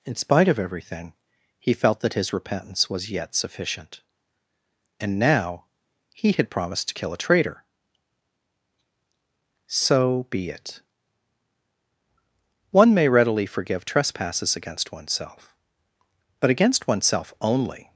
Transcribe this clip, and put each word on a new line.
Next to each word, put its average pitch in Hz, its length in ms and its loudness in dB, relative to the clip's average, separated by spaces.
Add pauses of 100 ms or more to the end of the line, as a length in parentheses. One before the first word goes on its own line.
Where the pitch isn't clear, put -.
In 120 100 -8
spite 165 320 4
of 139 120 2
everything, 85 540 -8 (460)
he 123 140 0
felt 110 260 2
that - 140 -2
his 98 200 -2
repentance 98 560 -4
was 98 220 -8
yet 85 240 -6
sufficient. - 640 -8 (1000)
And 101 200 -2
now 104 460 0 (480)
he 214 200 2
had 123 160 0
promised 92 400 -4
to - 60 -12
kill 85 180 -6
a 87 60 -10
traitor! - 460 0 (2000)
So 127 640 0
be 90 180 -4
it. - 320 -14 (1900)
One 214 240 8
may 156 140 4
readily 113 380 4
forgive 95 380 -4
trespasses - 680 -2
against - 380 -10
oneself, - 600 -12 (840)
but 127 100 4
against 202 360 2
oneself 98 540 -2
only. 110 440 -2 (100)